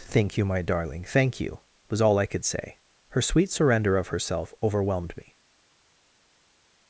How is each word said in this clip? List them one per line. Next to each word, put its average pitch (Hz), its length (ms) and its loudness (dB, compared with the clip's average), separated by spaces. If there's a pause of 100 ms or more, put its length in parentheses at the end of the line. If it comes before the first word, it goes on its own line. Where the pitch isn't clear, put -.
"Thank 107 340 0
you, 107 80 2
my 92 160 -2
darling, 85 420 -4
thank 131 360 0
you!" - 200 -6 (300)
was 107 120 0
all 107 160 6
I 101 80 2
could - 200 -6
say; - 320 -6 (320)
her 135 120 -2
sweet 185 280 2
surrender 110 480 2
of 90 120 -2
herself 85 520 -4
overwhelmed 98 560 -2
me. - 180 -20 (1500)